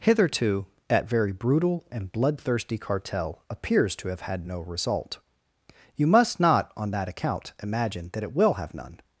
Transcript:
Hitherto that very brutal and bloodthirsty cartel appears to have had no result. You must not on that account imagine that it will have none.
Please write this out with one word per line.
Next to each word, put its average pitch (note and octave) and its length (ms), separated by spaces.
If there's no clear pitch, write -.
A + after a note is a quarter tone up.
Hitherto A#2 640
that G#2 200
very A2 240
brutal D#3+ 600
and G2+ 200
bloodthirsty B2 680
cartel F#2+ 720
appears C3+ 460
to - 100
have F#2 140
had F#2 260
no F2+ 120
result. E2+ 600
You D3 120
must A3+ 320
not D3+ 360
on G#2 140
that G2 180
account F#2 540
imagine G#2 520
that G#2+ 100
it A2+ 120
will F#3 180
have E2+ 200
none. C2 260